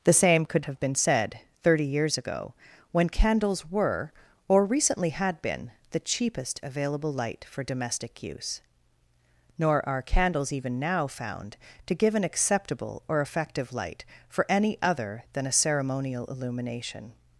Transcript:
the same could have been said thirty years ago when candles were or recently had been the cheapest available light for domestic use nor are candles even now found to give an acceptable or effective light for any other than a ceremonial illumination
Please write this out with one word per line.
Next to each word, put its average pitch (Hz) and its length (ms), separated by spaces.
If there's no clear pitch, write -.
the 175 100
same 170 320
could 151 200
have 139 140
been 135 160
said 117 440
thirty 160 220
years 147 340
ago 71 360
when 170 180
candles 208 600
were 156 440
or 196 180
recently 196 440
had 180 320
been 82 300
the 160 100
cheapest - 640
available 143 480
light 120 380
for - 120
domestic 123 640
use - 380
nor 156 300
are 131 140
candles 165 520
even 127 260
now 156 280
found 107 500
to 180 80
give 214 200
an 208 80
acceptable 135 840
or 151 100
effective 143 540
light 98 320
for - 180
any 202 340
other 120 520
than 135 120
a 131 60
ceremonial 135 760
illumination 120 840